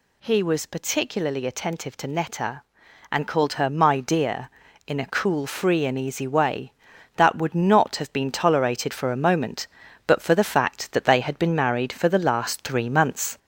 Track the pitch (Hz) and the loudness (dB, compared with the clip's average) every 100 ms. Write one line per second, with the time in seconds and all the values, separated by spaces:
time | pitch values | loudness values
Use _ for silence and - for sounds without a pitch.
0 | _ _ - 220 175 156 - - - - | _ _ 0 0 2 -2 -2 -8 -4 -4
1 | 247 208 156 135 127 - 175 165 135 - | -4 -4 -4 -2 -6 -6 -8 -6 -10 -10
2 | 139 156 165 - 113 135 _ _ _ - | -6 -6 -6 -6 -6 -6 _ _ _ -20
3 | - 147 147 160 143 - 139 151 156 135 | -4 -4 0 0 0 0 -2 4 4 4
4 | 127 165 131 - 127 _ _ _ - 143 | 0 0 0 -4 -10 _ _ _ -8 -6
5 | 131 - 202 156 139 - 185 170 139 131 | -4 -2 -2 -2 -4 -2 0 2 0 -2
6 | 131 - 135 151 143 - 147 _ _ - | -4 -6 0 2 2 -2 -12 _ _ -20
7 | - - 165 - 160 170 180 208 - - | -16 4 4 4 -2 2 4 4 4 -4
8 | 147 139 135 - 175 151 127 123 139 - | -6 -4 -4 0 2 4 2 -2 -6 -4
9 | 131 123 160 175 120 - - _ - - | -4 0 2 2 -2 -6 -14 _ -20 -10
10 | - - - 165 208 147 123 - - 139 | 0 0 4 2 4 2 0 -4 -4 0
11 | - 127 123 143 170 165 131 120 127 - | 2 2 2 -2 0 2 0 0 -4 0
12 | 175 185 160 117 117 - - 131 117 147 | 0 2 2 0 -4 -8 -4 -4 0 2
13 | 151 - - - | 2 -2 -10 -8